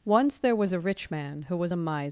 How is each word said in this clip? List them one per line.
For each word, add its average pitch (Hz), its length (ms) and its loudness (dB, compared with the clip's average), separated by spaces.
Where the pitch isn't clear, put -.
Once 247 340 4
there 240 160 4
was 202 180 2
a 180 60 0
rich 190 320 -4
man 147 400 -6
who 175 80 -2
was 175 160 0
a 180 40 -2
miser. 156 360 -2